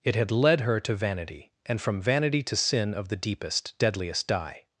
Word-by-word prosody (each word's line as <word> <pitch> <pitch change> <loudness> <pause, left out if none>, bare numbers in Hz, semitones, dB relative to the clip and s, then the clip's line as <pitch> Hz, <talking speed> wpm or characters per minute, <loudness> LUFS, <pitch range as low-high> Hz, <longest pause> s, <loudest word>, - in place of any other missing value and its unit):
It 125 -5 +1
had 115 -3 +1
led 150 +7 +5
her 115 -2 +1
to 115 0 -2
vanity, 100 -5 -5
and 120 -2 -2
from 100 -2 -2
vanity 145 +7 +2
to - - -4
sin 105 -6 +2
of 100 -2 -7
the - - -2
deepest, 100 +1 -3
deadliest 95 -7 0
dye. - - -3
110 Hz, 200 wpm, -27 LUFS, 100-125 Hz, -, led